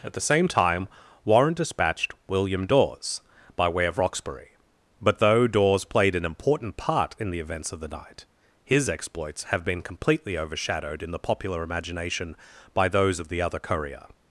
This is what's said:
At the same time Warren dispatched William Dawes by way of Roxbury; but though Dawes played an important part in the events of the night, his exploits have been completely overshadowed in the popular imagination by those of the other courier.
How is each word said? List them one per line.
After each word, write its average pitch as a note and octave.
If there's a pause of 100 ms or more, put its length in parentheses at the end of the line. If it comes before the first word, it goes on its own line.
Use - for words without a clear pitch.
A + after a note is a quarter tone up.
At G#2+
the F#2+
same E3
time F2+ (380)
Warren B2
dispatched F#2+ (140)
William F#2+
Dawes A2 (340)
by F2
way F2
of E2+
Roxbury; - (460)
but G#2+
though A2+
Dawes G2+
played G2
an F2
important A2+
part -
in G#2+
the F2
events D#2+
of E2
the D#2+
night, - (380)
his C#3
exploits D#2
have F2+
been F2
completely G2
overshadowed D#2
in E2+
the E2+
popular F#2+
imagination E2+ (380)
by F#2+
those F#2+
of E2
the F2
other E2+
courier. D2 (240)